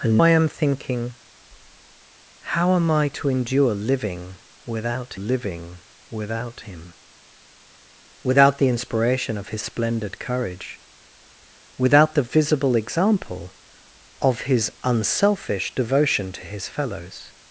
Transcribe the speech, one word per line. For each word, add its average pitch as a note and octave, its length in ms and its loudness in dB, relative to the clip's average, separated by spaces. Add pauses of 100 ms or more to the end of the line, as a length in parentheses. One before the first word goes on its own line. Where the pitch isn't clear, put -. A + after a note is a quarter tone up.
And A2 140 4
I E3 140 6
am D#3+ 180 4
thinking, B2+ 640 -4 (1300)
how F3+ 360 0
am E3 140 2
I D3+ 200 2
to - 180 -4
endure C3 460 2
living G2+ 600 -2 (280)
without A#2+ 520 -6
living F#2+ 640 -4 (300)
without A2+ 540 -6
him; F2 340 -14 (1300)
without C#3 340 6
the C3+ 100 4
inspiration A#2 680 0
of G2 120 -8
his G#2+ 120 -6
splendid A2+ 560 -2
courage; A2+ 600 -6 (1000)
without C#3+ 380 6
the C3+ 80 4
visible C#3 500 2
example A2+ 800 0 (680)
of C3 300 0
his A#2 220 0 (100)
unselfish A#2+ 960 0
devotion B2+ 560 0
to - 100 -12
his G2 260 -10
fellows? F#2+ 640 -8 (180)